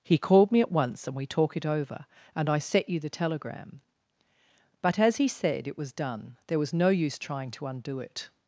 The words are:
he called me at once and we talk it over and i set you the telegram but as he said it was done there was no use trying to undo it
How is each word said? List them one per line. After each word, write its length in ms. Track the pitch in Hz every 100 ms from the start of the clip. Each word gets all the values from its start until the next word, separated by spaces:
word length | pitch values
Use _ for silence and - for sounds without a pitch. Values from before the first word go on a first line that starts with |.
he 140 | - 165
called 340 | - 190 202
me 100 | 233
at 120 | 233
once 360 | 165 127 - -
and 80 |
we 100 | 135
talk 320 | 135 - 156 143
it 80 |
over 400 | 151 151 139 - - _ -
and 140 | - 151
i 100 | 151
set 300 | - 202 -
you 100 | 170
the 100 | 147
telegram 720 | - 170 156 113 117 - 139 _ _ _ _ _ _ _ _ _ _
but 160 | 180 175
as 200 | 220 220
he 100 | 277
said 400 | - 165 135 127
it 100 | 151
was 140 | 143
done 460 | - 139 110 113 123 -
there 120 | 160
was 140 | 143
no 160 | 170 180
use 280 | 190 151 -
trying 340 | - 139 131
to 160 | - 135
undo 320 | 131 131 135
it 300 | 120 - - _